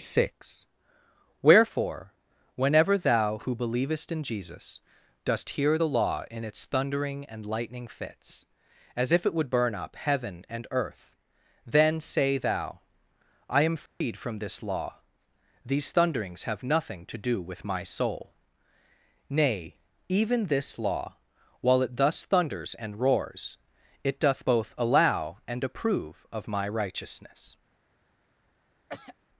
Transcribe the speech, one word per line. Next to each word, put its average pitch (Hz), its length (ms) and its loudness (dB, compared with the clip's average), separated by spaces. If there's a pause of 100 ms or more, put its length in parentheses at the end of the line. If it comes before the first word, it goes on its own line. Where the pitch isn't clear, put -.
Six, - 640 -2 (760)
Wherefore, 135 720 4 (400)
whenever 156 420 4
thou 113 400 2
who 123 180 -4
believest 123 560 -2
in 160 140 -4
Jesus, 87 560 -8 (460)
dost - 320 -2
hear 151 200 2
the 160 120 2
law 98 420 2
in 117 140 -8
its - 220 -4
thundering 139 600 -2
and 110 180 -10
lightning 117 440 -6
fits, - 580 -10 (500)
as 127 160 2
if 175 140 4
it - 80 2
would 151 160 0
burn 123 240 2
up 85 220 -8
heaven 123 520 -4
and 117 220 -8
earth, - 420 -4 (540)
then 156 340 4
say 139 380 2
thou, 92 440 -2 (680)
I 147 140 4
am 165 120 2
freed - 420 -6
from 113 200 -6
this 98 240 -6
law, 90 380 -4 (680)
these 139 240 0
thunderings 127 540 0
have 107 180 -4
nothing 123 460 -4
to 110 100 -8
do 107 240 0
with 90 240 -10
my 92 160 -2
soul; - 540 -4 (920)
nay, 127 500 0 (300)
even 214 380 0
this 139 320 0
law, 95 400 -2 (420)
while 127 220 6
it 127 140 -2
thus 139 280 2
thunders 127 520 0
and 104 240 -8
roars, 120 580 0 (460)
it 139 160 -2
doth 139 260 2
both 117 340 2
allow 120 680 2
and 123 160 -4
approve 131 680 -4
of 110 160 -6
my 101 180 -2
righteousness. - 920 -6 (1800)